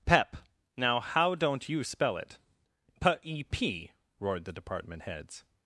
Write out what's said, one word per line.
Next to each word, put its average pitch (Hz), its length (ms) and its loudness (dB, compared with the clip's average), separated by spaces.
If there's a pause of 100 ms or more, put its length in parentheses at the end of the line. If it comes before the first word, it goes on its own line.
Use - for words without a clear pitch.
Pep. 160 320 6 (400)
Now 123 220 2
how 170 360 2
don't 151 340 0
you 151 140 -2
spell 113 340 0
it?" - 200 -10 (640)
"P! 180 240 4
E! 156 200 -8
P!" 90 480 -4 (280)
roared 95 260 -4
the 90 80 -8
department 85 500 -8
heads. 80 400 -12 (220)